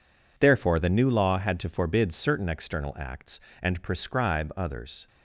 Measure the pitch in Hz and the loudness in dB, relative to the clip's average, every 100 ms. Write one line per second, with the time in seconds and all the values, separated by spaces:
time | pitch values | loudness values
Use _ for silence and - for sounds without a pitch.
0 | _ _ _ _ 143 127 90 82 87 101 | _ _ _ _ 6 6 4 2 4 4
1 | 135 117 95 95 98 87 90 - 82 107 | 4 4 2 2 0 -4 -4 -2 0 2
2 | 101 - - 147 90 80 - 80 71 - | 0 0 -2 -2 -2 -4 -6 -6 -6 -8
3 | 67 67 - - - - 92 87 - 92 | -10 -10 -10 -12 -12 -6 -4 -4 -4 -6
4 | - 131 113 78 78 - 87 64 58 - | -4 -2 0 0 -2 -6 -6 -6 -10 -14
5 | - _ | -18 _